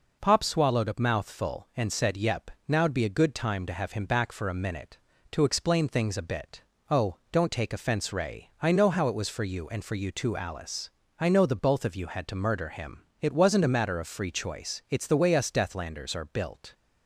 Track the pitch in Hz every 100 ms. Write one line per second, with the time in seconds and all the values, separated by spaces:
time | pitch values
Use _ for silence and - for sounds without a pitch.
0 | _ _ 196 214 - 165 143 120 107 -
1 | 120 110 - - 87 - - - 107 -
2 | 110 98 110 95 - - - 151 165 127
3 | 110 95 160 - 117 98 90 90 95 110
4 | 98 120 117 - 101 90 95 80 - -
5 | _ _ _ - 143 - - 170 151 127
6 | 110 98 85 82 - - _ _ _ 147
7 | 104 - _ 165 170 - 110 104 - 107
8 | - 95 78 57 - _ 165 180 208 175
9 | 139 107 104 - 101 92 80 110 - 107
10 | 98 - 123 95 87 78 - - - _
11 | _ _ 170 190 175 113 135 135 110 92
12 | 85 95 - 95 104 98 78 - 73 -
13 | _ _ 151 147 190 202 151 123 104 85
14 | 82 - 95 - 92 76 - - _ 131
15 | - 147 175 160 - 127 98 95 85 78
16 | 65 85 78 101 80 52 - _ _ _